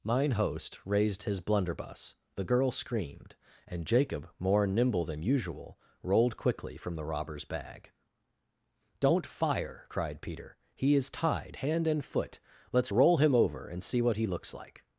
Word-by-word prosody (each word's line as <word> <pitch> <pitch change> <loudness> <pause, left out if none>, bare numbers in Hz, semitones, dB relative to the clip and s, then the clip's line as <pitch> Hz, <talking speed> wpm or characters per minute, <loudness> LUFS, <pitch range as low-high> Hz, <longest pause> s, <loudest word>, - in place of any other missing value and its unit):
Mine 130 +6 +2
host 105 -3 -1
raised 100 +1 +2
his 100 -3 -2
blunderbuss, 95 -3 -2 0.2
the 95 - -3
girl 125 +6 +3
screamed, 105 - -3 0.3
and 85 -2 -6
Jacob, 115 - +1
more 100 +3 +3
nimble 100 -3 +2
than 75 0 -6
usual, 110 - -2 0.2
rolled 110 +6 +3
quickly - - -2
from 90 - -6
the 80 -1 -6
robber's 75 -1 -4
bag. - - -9 1.1
"Don't - - +4
fire," - - -2
cried - - -4
Peter, - - -10 0.2
"he 140 +2 +3
is 135 -1 +3
tied, 165 -2 -2
hand 160 +4 0
and 155 -3 +1
foot. - - -3 0.3
Let's 125 -4 +2
roll 135 +11 +6
him 150 -3 +5
over 120 - +3
and 90 +2 -6
see 120 +5 +1
what 120 -3 +2
he 110 0 0
looks 90 -3 -2
like." - - -15
105 Hz, 160 wpm, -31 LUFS, 90-130 Hz, 1.1 s, roll